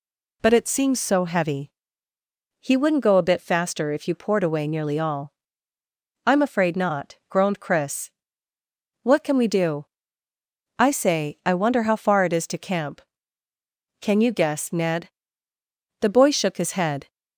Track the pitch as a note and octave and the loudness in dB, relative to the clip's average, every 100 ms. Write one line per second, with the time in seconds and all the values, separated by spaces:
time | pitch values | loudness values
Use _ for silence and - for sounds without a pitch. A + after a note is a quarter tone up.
0 | _ _ _ _ A3 A#3 - - C4+ B3+ | _ _ _ _ 2 2 0 -2 0 -2
1 | - F#3+ F3 F3 D#3 C#3 D3 _ _ _ | 0 0 0 -2 -2 -4 -8 _ _ _
2 | _ _ _ _ _ _ - C4 D4+ D4+ | _ _ _ _ _ _ 0 2 2 2
3 | A3 F#3+ F3 F3 - F3 F3 - D3+ D3+ | 4 4 4 -2 0 -2 -2 -4 -4 -4
4 | - E3+ - G#3 F3 D#3 D3+ D#3 D3+ D3 | -6 -6 -2 0 0 -2 -2 -4 -4 -4
5 | D#3+ C#3+ C#3+ _ _ _ _ _ _ _ | -4 -6 -10 _ _ _ _ _ _ _
6 | _ _ - C#4+ C#4+ - F3+ F3+ F3+ D3 | _ _ 0 2 2 0 0 0 -4 -4
7 | - - _ F#3+ G3 G3+ - E3+ C#3 - | -10 -20 _ 0 0 -2 -2 -2 0 -8
8 | - _ _ _ _ _ _ _ _ _ | -12 _ _ _ _ _ _ _ _ _
9 | A3+ D4 - C4+ A#3 G3 E3+ C#3+ - _ | 2 2 2 0 2 0 0 -4 -10 _
10 | _ _ _ _ _ _ _ - B3+ C#4+ | _ _ _ _ _ _ _ 0 0 2
11 | G3 E3 D3 - - F3+ G#3+ B3 A3 A3 | 0 0 -4 -4 -2 0 0 0 0 -2
12 | - G3+ F3+ E3+ - E3+ - F3 D3 - | 2 2 2 -2 -4 -10 -6 -6 -6 -12
13 | _ _ _ _ _ _ _ _ _ _ | _ _ _ _ _ _ _ _ _ _
14 | - G#3 A#3+ G#3+ D#3 D3+ - E3+ E3 E3 | 0 2 2 2 -2 -2 -6 -4 -2 -4
15 | E3+ _ _ _ _ _ _ _ _ _ | -8 _ _ _ _ _ _ _ _ _
16 | A3 A#3+ C#4 C#4 G3 - E3+ - E3 C#3 | 2 4 4 4 -2 -2 -6 -2 -4 -4
17 | - _ _ | -10 _ _